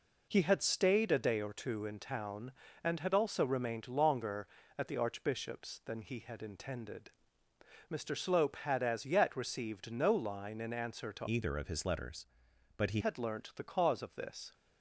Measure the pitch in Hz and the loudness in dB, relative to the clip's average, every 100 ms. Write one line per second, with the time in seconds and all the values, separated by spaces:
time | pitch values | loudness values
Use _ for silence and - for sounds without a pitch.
0 | _ _ _ 202 156 190 - - 185 208 | _ _ _ 2 4 4 2 4 6 6
1 | 220 143 123 110 104 - 131 110 107 104 | 4 4 4 2 0 -4 -4 -2 -2 -6
2 | - 127 104 104 123 - - - 170 165 | -6 -4 -4 -6 -8 -12 -20 -4 -2 -2
3 | 175 196 220 - 135 131 120 113 117 131 | 2 2 2 0 2 2 0 -4 -4 4
4 | 156 131 110 101 101 - - - 131 135 | 4 4 -2 -4 -8 -16 -14 -6 -4 0
5 | 120 - 156 127 - 117 - - - 113 | -2 0 -2 -2 -6 -10 -12 -12 -8 -8
6 | 104 123 - 113 107 98 - 127 104 104 | -6 -10 -8 -10 -10 -10 -8 -8 -8 -12
7 | 101 _ _ _ _ _ - - - 156 | -14 _ _ _ _ _ -20 -20 -8 -8
8 | - 147 - 180 143 - 151 131 123 117 | -4 -4 2 4 4 0 -2 2 2 0
9 | 127 180 185 139 117 - 110 101 117 117 | 2 4 4 2 -4 -4 -6 -6 -8 0
10 | 165 220 107 101 101 110 113 120 117 - | 2 4 0 -4 -8 -6 -4 -4 -4 -6
11 | 113 - 117 117 95 73 71 80 92 85 | -10 -6 -2 0 0 -2 -2 -2 0 0
12 | 62 - - _ _ _ _ - 104 104 | -2 -10 -14 _ _ _ _ -2 2 2
13 | 214 156 117 110 - - - - 170 113 | 0 -2 -4 -4 -8 -10 -4 2 4 2
14 | 110 - - - - _ _ _ | -4 -8 -8 -10 -16 _ _ _